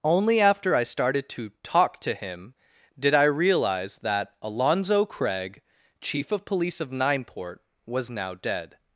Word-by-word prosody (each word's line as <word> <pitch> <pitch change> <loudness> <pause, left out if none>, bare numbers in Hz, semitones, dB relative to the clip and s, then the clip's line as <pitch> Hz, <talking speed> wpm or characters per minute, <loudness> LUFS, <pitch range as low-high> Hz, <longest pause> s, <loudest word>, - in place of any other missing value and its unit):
Only 195 +9 +4
after 200 -2 +4
I - - +4
started 125 +3 0
to 110 -4 -7
talk - - +2
to - - -2
him 90 +6 -11 0.4
did 140 +2 +2
I 145 -1 +7
realize 145 - +1
that 100 0 -2
Alonzo 180 - +2
Craig, 95 - -4 0.4
Chief 145 +7 -3
of 205 -2 -1
Police 175 -4 -1
of 145 -5 -6
Nineport, 130 -9 -3 0.2
was 125 +1 -4
now 95 -6 -6
dead. 90 - -6
135 Hz, 145 wpm, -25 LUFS, 105-175 Hz, 0.4 s, I